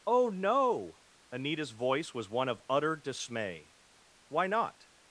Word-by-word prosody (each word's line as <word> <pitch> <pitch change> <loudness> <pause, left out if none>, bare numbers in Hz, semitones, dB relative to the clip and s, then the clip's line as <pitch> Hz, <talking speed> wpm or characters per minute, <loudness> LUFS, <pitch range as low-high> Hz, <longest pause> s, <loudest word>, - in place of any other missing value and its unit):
"Oh, 245 +2 +6
no!" 195 - +2 0.3
Anita's 145 +2 -3
voice 130 +7 0
was 115 -6 -6
one 125 +3 0
of 115 -5 -4
utter 150 +4 +3
dismay. 115 - -6 0.5
"Why - - +2
not?" - - -1
135 Hz, 130 wpm, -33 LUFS, 115-160 Hz, 0.5 s, Oh